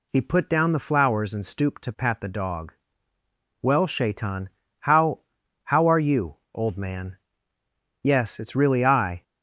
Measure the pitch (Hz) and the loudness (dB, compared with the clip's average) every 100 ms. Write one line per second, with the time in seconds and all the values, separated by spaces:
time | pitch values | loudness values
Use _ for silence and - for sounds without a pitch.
0 | _ 135 131 180 - 160 165 156 - 147 | _ -4 0 -2 0 0 2 0 0 2
1 | 135 107 104 104 98 - 143 - - - | 4 2 -2 -4 -8 -2 -2 -2 -12 -4
2 | 127 110 98 101 95 85 80 _ _ _ | -4 -4 -6 -6 -6 -6 -10 _ _ _
3 | _ _ _ _ _ _ 123 143 180 - | _ _ _ _ _ _ 0 2 0 0
4 | 117 104 107 95 95 _ _ _ - 156 | -2 -2 -6 -6 -8 _ _ _ 2 4
5 | 160 - _ _ _ _ - 151 165 165 | 2 -4 _ _ _ _ 0 2 4 4
6 | 147 135 85 - _ - 113 95 95 92 | 2 0 -2 -10 _ -4 -4 -4 -8 -8
7 | 92 92 _ _ _ _ _ _ _ _ | -10 -12 _ _ _ _ _ _ _ _
8 | 139 135 110 - 113 131 143 127 127 135 | 0 2 0 -8 -6 0 2 4 2 2
9 | 95 87 _ _ | 0 -6 _ _